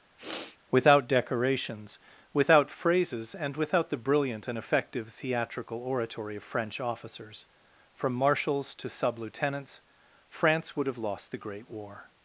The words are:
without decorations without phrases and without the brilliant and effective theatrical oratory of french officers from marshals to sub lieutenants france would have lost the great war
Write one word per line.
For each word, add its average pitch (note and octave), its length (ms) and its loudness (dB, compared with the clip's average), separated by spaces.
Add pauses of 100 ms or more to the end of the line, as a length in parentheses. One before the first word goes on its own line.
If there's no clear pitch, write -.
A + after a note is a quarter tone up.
(680)
without C3 380 8
decorations B2 880 0 (360)
without D3 360 6
phrases E3+ 640 0
and D3 220 -6
without D#3 340 2
the D3 60 0
brilliant C3 520 0
and A#2 100 -4
effective A#2 500 -2
theatrical A#2+ 720 -4
oratory A#2 580 -4
of G2+ 60 -10
french A2 380 -4
officers A#2 640 -8 (480)
from C3 180 0
marshals C#3 640 0
to - 140 -10
sub A#2 300 -2
lieutenants C#3 600 -6 (480)
france - 480 2
would C#3 100 0
have B2 120 -4
lost G#2 340 -4
the A#2+ 80 -8
great G#2 320 -10
war G2+ 400 -12 (140)